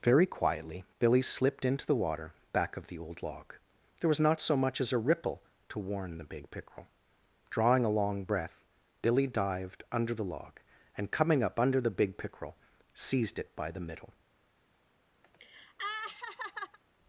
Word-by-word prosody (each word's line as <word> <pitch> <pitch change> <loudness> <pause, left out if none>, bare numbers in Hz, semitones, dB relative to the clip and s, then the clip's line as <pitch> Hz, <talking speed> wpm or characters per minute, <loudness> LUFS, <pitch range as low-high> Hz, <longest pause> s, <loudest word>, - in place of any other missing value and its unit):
Very 135 +9 +8
quietly 80 - -2
Billy 120 +2 +6
slipped 135 +1 +2
into 130 +2 +1
the 145 - +3
water 80 -6 -2 0.2
back - - +1
of - - -9
the 85 - -10
old 85 0 -11
log. - - -9 0.5
There - - +1
was 155 -2 +3
not 155 +1 +5
so 150 -3 +4
much 130 0 +1
as 130 - +1
a 125 - +3
ripple 160 +9 +1 0.3
to - - -6
warn 95 -4 -5
the 80 - -10
big - - -12
pickerel. - - -13 0.6
Drawing 120 +3 +5
a 110 - +3
long 100 -2 0
breath, 95 -4 -3 0.4
Billy 125 +4 +4
dived 95 -6 -3
under 120 0 0
the 110 -2 -3
log, 90 - -9 0.4
and 100 -1 -5
coming 155 -5 +4
up 105 - -1
under 130 +2 +4
the 115 - +2
big 95 -1 +1
pickerel, - - -10 0.4
seized 120 -7 +2
it - - -7
by 75 - -4
the 95 - -9
middle. 80 -2 -11
115 Hz, 160 wpm, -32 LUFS, 95-130 Hz, 0.6 s, Very